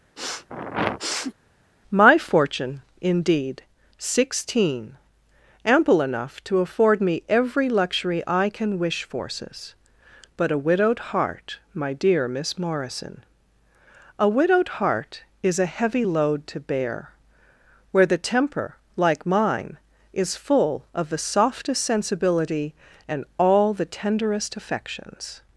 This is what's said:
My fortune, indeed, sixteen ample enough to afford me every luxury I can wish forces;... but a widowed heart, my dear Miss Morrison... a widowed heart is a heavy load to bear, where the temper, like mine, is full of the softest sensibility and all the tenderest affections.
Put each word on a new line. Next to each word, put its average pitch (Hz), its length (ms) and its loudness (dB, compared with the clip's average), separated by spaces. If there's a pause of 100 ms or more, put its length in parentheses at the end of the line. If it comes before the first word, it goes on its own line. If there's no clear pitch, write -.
(1900)
My 214 260 10
fortune, 139 640 0 (180)
indeed, 165 640 0 (340)
sixteen 147 1000 -2 (640)
ample 254 380 4
enough 127 420 -4
to 190 160 0
afford 214 400 2
me 180 300 0
every 254 400 0
luxury 180 580 -2
I 185 220 0
can 208 280 -4
wish 170 260 -2
forces;... - 720 -10 (600)
but 165 160 0
a 151 60 0
widowed 180 420 2
heart, - 600 -6 (140)
my 143 200 -6
dear 151 340 2
Miss 131 320 -6
Morrison... 151 600 -8 (1000)
a 208 80 4
widowed 339 400 4
heart 131 560 -4 (180)
is 180 160 0
a 185 80 2
heavy 226 380 -2
load 151 440 0
to - 120 -10
bear, 127 520 -4 (800)
where 190 160 6
the 175 100 2
temper, 254 600 -2 (200)
like 170 280 2
mine, 175 520 0 (360)
is 185 220 -2
full 165 600 0
of 160 160 -4
the 160 60 -4
softest - 680 0
sensibility 170 880 0 (340)
and 143 180 -6 (120)
all 202 360 4
the 190 120 -2
tenderest 208 720 -4
affections. - 840 -10 (140)